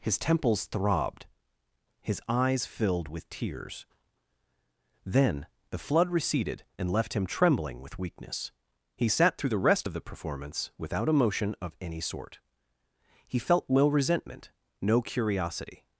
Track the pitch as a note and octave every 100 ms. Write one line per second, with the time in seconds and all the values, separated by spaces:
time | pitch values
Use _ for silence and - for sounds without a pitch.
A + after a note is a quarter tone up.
0 | A2 - - E3 B2 G#2+ - G2+ G2+ F2
1 | A#1 - - _ _ _ _ _ _ _
2 | - G2+ - A#2+ C3 C3 - - G#2 F2
3 | D#2 E2 - - G#2 C2+ G#1 - - _
4 | _ _ _ _ _ _ _ _ _ _
5 | G2 A2+ C3 C#2+ C#2+ _ _ - - D3+
6 | F3+ F3 - - E2+ - - - F2+ G2+
7 | - A2 F#2 - F3 A#2+ D2 B1 - -
8 | F2+ - - - - _ _ _ _ _
9 | A2+ - F3 - C3 G#2+ A#2+ G3 - D#2+
10 | - E2 E2 C#2 C#2+ - - - D#2+ F2
11 | B2 D#3 A#2 - G#2 - F2 _ E2+ E2
12 | - D2+ - - _ _ _ _ _ _
13 | _ _ _ B2 - F3 - C3 D3 C#3+
14 | C#3 E3+ - - - _ _ _ G2+ A#2
15 | - - A2 G2 E2+ - - - _